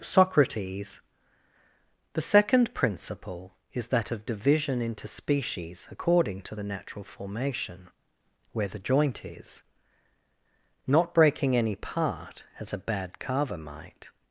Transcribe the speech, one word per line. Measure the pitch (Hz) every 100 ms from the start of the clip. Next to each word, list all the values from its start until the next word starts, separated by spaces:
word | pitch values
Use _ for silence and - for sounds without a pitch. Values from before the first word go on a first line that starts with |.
SOCRATES: | - - 180 - 131 110 95 95 104 - _ _ _ _ _ _ _ _ _ _ _
The | -
second | - 208 208 254 240
principle | - 120 95 - 98 - 90 92 _ _
is | 123 110
that | 120 -
of | 110
division | 107 107 120 151 151 123
into | 117 113 117
species | - - 143 127 - 82 90 -
according | - - 175 113 95
to | -
the | 104
natural | 101 98 - 104
formation, | 98 - 98 104 139 135 - 87 90 _ _ _ _ _ _
where | 117 101
the | 101
joint | 98 135 147 110
is, | 87 85 - - _ _ _ _ _ _ _ _ _ _ _ _ -
not | 143 175
breaking | - 156 - 135 123
any | 113
part | 101 - - 151 80 - - - -
as | 104
a | 95
bad | 101 104 90 -
carver | - 131 143 85
might. | 76 73 85 _ - _ _